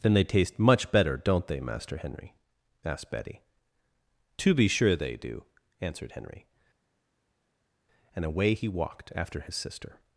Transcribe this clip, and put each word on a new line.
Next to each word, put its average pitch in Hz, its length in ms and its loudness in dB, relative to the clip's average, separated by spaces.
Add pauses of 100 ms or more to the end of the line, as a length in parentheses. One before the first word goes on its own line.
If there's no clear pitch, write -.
"Then 107 120 6
they 101 100 6
taste - 360 2
much 117 320 4
better, 78 260 2
don't 90 300 2
they, 71 120 -4
Master 64 380 -8
Henry?" - 380 -12 (480)
asked - 280 -8
Betty. - 300 -10 (960)
"To 190 160 4
be 127 140 6
sure 98 280 4
they 69 200 -6
do," 57 300 -12 (340)
answered - 340 -8
Henry, - 360 -16 (1700)
and 87 100 -4
away 95 300 2
he 110 180 -2
walked 85 460 -6
after 85 260 -6
his - 140 -12
sister. - 440 -12 (180)